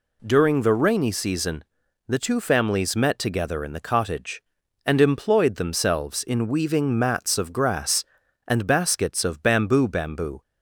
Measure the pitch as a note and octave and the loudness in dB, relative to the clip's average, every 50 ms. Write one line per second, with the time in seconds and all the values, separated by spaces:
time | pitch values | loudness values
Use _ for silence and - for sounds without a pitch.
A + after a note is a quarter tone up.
0 | _ _ _ _ - A2 B2 C#3 D#3 D3+ D3+ C#3 A2 A2+ G#2+ A2+ D3 G3 A#3 G#3 | _ _ _ _ -4 2 4 4 4 4 2 2 2 2 2 4 2 2 2 2
1 | D3 A2+ G2 - - G#2 F#2 E2+ - F2+ D#2+ D2 - _ _ _ _ _ _ _ | 0 -2 -2 -2 -4 -2 -2 -2 -2 -4 -6 -6 -12 _ _ _ _ _ _ _
2 | _ - A#2 C3 - - A#3+ A#3+ - - C#3 B2 A#2 G#2+ G2+ G2 F#2+ F2+ - A2 | _ -4 -4 -4 -2 -2 -2 -4 0 0 2 2 2 2 0 0 0 -2 0 0
3 | B2+ D3 - - - A2 E2+ F#2 E2+ D#2+ E2+ D2+ D2 D2 D2 D#2+ - - A#2+ A#2 | 0 0 -2 -2 -6 -4 -2 -2 -4 -2 -4 -6 -6 -6 -8 -10 -6 -2 0 0
4 | A2 G2+ E2+ C#2 - - - - _ _ _ _ _ _ _ _ _ - C#3 C#3 | 0 -2 -6 -8 -8 -12 -14 -14 _ _ _ _ _ _ _ _ _ 0 4 4
5 | C#3+ C#3+ C#3 - - - G#3+ A3 F3+ B2+ F#2+ - F2+ E2+ E2 - - G2+ E2+ D#2 | 4 4 4 -2 0 2 2 4 4 2 0 -2 -4 -4 -2 -2 0 0 0 0
6 | D2 C#2+ - - - - B2 A#2 A#2 G#2+ C3+ D#3+ D#3+ D3 D#3 D3+ D3 C#3 A#2+ A2+ | -2 -6 -8 -10 -6 -4 -2 -2 -2 -2 -2 -2 -2 0 0 0 0 0 0 0
7 | A#2+ B2 A#2 - _ - - - F#2 E2 F2 A#2+ C#3 B2+ G2 D2+ C#2 - - - | 0 0 -2 -2 _ -2 -2 -2 -4 -4 -2 0 0 0 0 -2 -4 -2 -4 -4
8 | - _ _ _ _ _ _ _ _ - A#2+ A#2 G#2 F#2 C#3 D#3+ F3+ - - - | -4 _ _ _ _ _ _ _ _ -2 -2 0 2 2 2 2 2 -2 -2 -2
9 | G2 F2 - - - F2+ D#2+ D2+ - A#2 A#2 A2 G#2+ F#2+ B2 C#3 C3+ G#2+ F2+ F2 | -2 -2 -2 -2 -2 -2 -4 0 2 2 2 2 2 4 2 2 2 2 0 -4
10 | D#2+ D#2 D2+ D#2 E2+ D2+ C2+ C2+ _ _ _ _ | -4 -4 -6 -6 -6 -8 -8 -12 _ _ _ _